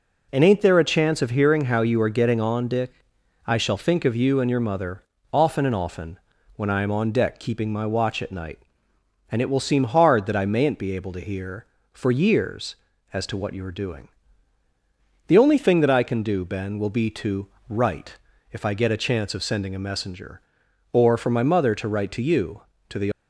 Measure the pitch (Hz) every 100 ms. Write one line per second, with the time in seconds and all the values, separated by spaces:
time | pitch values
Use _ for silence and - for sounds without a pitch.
0 | _ _ _ 135 170 202 196 180 151 165
1 | 156 156 120 127 143 156 131 117 117 117
2 | 110 110 117 117 110 120 123 127 127 _
3 | _ _ _ _ - 117 - 101 - 175
4 | 139 117 131 135 123 123 113 98 90 92
5 | _ _ _ 135 160 156 139 107 85 -
6 | 82 87 _ _ _ - 101 98 101 104
7 | 110 117 107 - - 113 107 104 110 113
8 | 113 - - 92 80 - _ _ _ _
9 | _ _ _ 117 127 135 - 143 120 156
10 | 165 120 101 101 98 107 147 107 98 95
11 | 95 90 - 95 92 95 _ _ _ -
12 | 127 123 196 160 92 101 - - _ _
13 | _ 95 - 101 101 95 92 92 98 78
14 | - _ _ _ _ _ _ _ _ _
15 | _ _ _ 175 285 294 - 175 143 127
16 | 120 117 107 101 90 95 98 104 104 110
17 | 110 - 107 98 98 _ - 107 120 80
18 | - - _ _ _ 117 107 101 117 107
19 | - 117 104 98 - 110 98 95 98 98
20 | 101 92 - - _ _ _ _ _ 123
21 | 117 117 127 120 131 175 131 107 110 104
22 | 101 - 127 160 90 104 _ _ _ 107
23 | 101 -